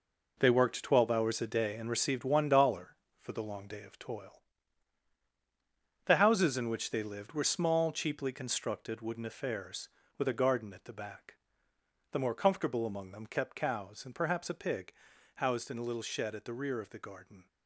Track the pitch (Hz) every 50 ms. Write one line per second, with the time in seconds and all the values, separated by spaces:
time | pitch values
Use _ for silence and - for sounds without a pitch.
0 | _ _ _ _ _ _ _ _ - 127 120 127 127 117 - - - - 139 123
1 | 117 117 117 113 113 110 113 - 120 110 110 113 113 104 104 113 113 117 120 -
2 | - - 135 120 - 131 147 151 151 143 135 135 139 131 101 90 90 - _ _
3 | _ _ _ _ _ - 107 117 107 107 104 98 98 98 104 104 101 101 - _
4 | - - 120 104 98 101 - _ _ _ _ _ _ _ _ _ _ _ _ _
5 | _ _ _ _ _ _ _ _ _ _ _ _ _ _ _ _ _ _ _ _
6 | _ - 175 151 196 214 226 180 185 151 123 127 120 117 113 110 - - - 113
7 | 107 107 101 101 104 - - 151 143 - - - 170 165 165 165 165 160 156 -
8 | - 156 143 - 143 131 127 - 127 120 - - - 123 107 - _ - 113 110
9 | 113 110 113 113 113 113 - - - 131 113 101 92 92 98 - - - _ _
10 | _ _ _ - 139 135 120 113 127 131 131 123 110 101 95 101 _ - 110 104
11 | 104 104 104 - _ - _ _ _ _ _ _ _ _ _ _ _ _ _ _
12 | _ _ - 143 135 123 110 - - 196 95 - - 131 120 117 113 110 98 98
13 | 95 95 92 107 110 - - 143 131 - - - 156 139 120 107 98 92 - -
14 | - 131 123 - 170 151 175 170 - - 165 _ - 190 131 95 90 - _ _
15 | - - - _ _ _ _ - 139 131 123 117 - - 127 117 120 120 120 117
16 | 107 - - - 120 107 104 104 _ - 117 123 139 139 131 117 104 - - 110
17 | - 107 98 92 98 _ 101 92 90 _ _ _ _